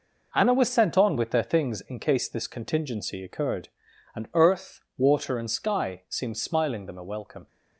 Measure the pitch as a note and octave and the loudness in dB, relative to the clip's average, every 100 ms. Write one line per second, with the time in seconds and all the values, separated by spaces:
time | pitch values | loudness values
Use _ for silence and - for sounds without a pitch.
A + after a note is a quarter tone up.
0 | _ _ _ C#3 G#3 B3+ B3+ - G3+ F#3 | _ _ _ 2 4 4 2 4 4 4
1 | G3+ C3+ A#2 A#2+ - E3 C#3 G#2 - A#2+ | 4 2 2 0 2 0 0 -4 -8 -6
2 | - C3+ - A#2 - - A2 D#3 D3 A2 | 0 0 -2 -6 -6 -10 -4 -4 -2 -6
3 | - F#2+ F#2 - D3 G#2 G#2 _ _ _ | -6 -8 -8 -6 -4 -4 -8 _ _ _
4 | _ A2+ A2+ E3+ E3 F#3 - - _ - | _ -12 -4 4 4 4 -6 -20 _ 0
5 | C3+ D3 - B2 A2+ - G#3+ G3+ G#2+ F#2 | 2 2 0 -4 -4 -4 -2 -2 -2 -6
6 | _ - A#2+ G#2+ - D#3+ D#3 A2 F#2+ F#2 | _ -6 -6 -6 -2 -2 0 -4 -8 -10
7 | F2+ G#2+ G2+ F#2+ E2+ _ _ | -8 -8 -8 -16 -16 _ _